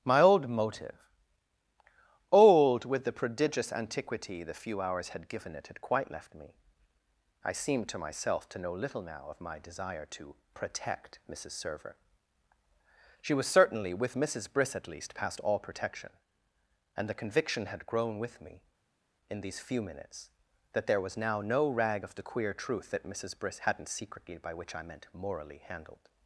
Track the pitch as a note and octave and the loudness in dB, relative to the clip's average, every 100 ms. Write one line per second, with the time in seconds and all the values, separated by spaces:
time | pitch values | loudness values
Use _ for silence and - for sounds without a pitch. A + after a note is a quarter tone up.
0 | B2+ C3 F3+ G3 B2+ A2+ G#2+ - - - | 6 10 10 8 4 0 0 -2 -12 -14
1 | _ _ _ _ _ _ _ _ _ _ | _ _ _ _ _ _ _ _ _ _
2 | - _ _ G3 G#3+ E3 C#3+ A#2+ B2 C3 | -20 _ _ 12 12 12 8 6 2 0
3 | B2 - B2 A2+ D3+ C#3 - - A2 - | 0 -2 -4 2 2 2 -2 -4 -4 -6
4 | - A2 - F2+ E2 E2+ A#2 G2+ F#2 F2+ | -4 -6 -6 -8 -8 -8 -6 -4 -2 -2
5 | E2+ - D#3+ A2+ F#2 D2+ - - - B2+ | -4 -10 -8 -10 -8 -12 -12 -16 0 0
6 | - D#2 - D#2+ C#2+ _ _ _ _ _ | 0 -10 -12 -20 -20 _ _ _ _ _
7 | _ _ _ _ - - - C3+ G#2 G2+ | _ _ _ _ -6 -4 0 0 -2 -6
8 | D#2 - B2 E2+ - G2+ F2+ F2+ A#2 A#2 | -8 -4 -2 -2 -4 -8 -6 -4 -6 -6
9 | F2+ D2+ C#2+ D#2+ E2 D#2 F2 E2+ F#2+ E2 | -10 -12 -12 -12 -12 -12 -12 -8 -8 -8
10 | D2+ - D2 - _ - - - - - | -10 -14 -14 -18 _ -8 -8 -6 -6 -8
11 | - - - D2+ - - E2 D2+ - - | -10 -20 -16 -14 -12 -8 -8 -8 -12 -18
12 | _ _ _ _ _ _ _ _ _ - | _ _ _ _ _ _ _ _ _ -20
13 | - - - C#3 - F#3+ F#3 A2+ F#2+ F2+ | -20 -14 -2 0 6 6 8 4 -4 -2
14 | B2 C#3 D3 A#2+ G2 C#3 C3 F#2+ - D2+ | -2 0 -2 -2 -2 2 2 0 -8 -12
15 | - - F#2+ - - G2+ - - G#2+ - | -12 -6 -6 -2 0 0 -2 -6 -6 -6
16 | - _ _ _ _ _ _ _ _ - | -16 _ _ _ _ _ _ _ _ -6
17 | G#2 G#2 A2 A2+ D#3 - G2 G2 - A2+ | -6 -4 0 0 0 -6 -6 -10 -4 -2
18 | A#2 G#2 A#2+ - D#2 D#2+ _ _ _ _ | -2 -4 -8 -10 -20 -20 _ _ _ _
19 | _ _ _ G#2 G2 - - B2 G2 C#2+ | _ _ _ -8 -8 -10 -4 -4 -4 -10
20 | - - - _ _ _ _ A2 - G#2 | -14 -18 -20 _ _ _ _ -4 2 0
21 | F#2+ - A2 G#2+ G#2 B2+ D3+ A#2 A2 G#2 | 0 -4 -2 -2 0 2 2 2 0 0
22 | G2+ - - B2 G#2+ G2 - G#2+ - - | -6 -14 -8 -4 -4 -4 -4 -6 -4 -6
23 | - G2 F#2+ - G2 - - G2+ D#2 - | -6 -10 -12 -8 -8 -2 -2 -2 -8 -10
24 | G#2 - - E2+ E2+ E2+ F2 E2+ E2 D2+ | -10 -14 -16 -12 -10 -10 -10 -12 -12 -14
25 | - E2+ G2 F2 D2+ C#2+ - E2+ D#2+ - | -16 -10 -8 -6 -10 -16 -14 -14 -14 -20
26 | _ _ | _ _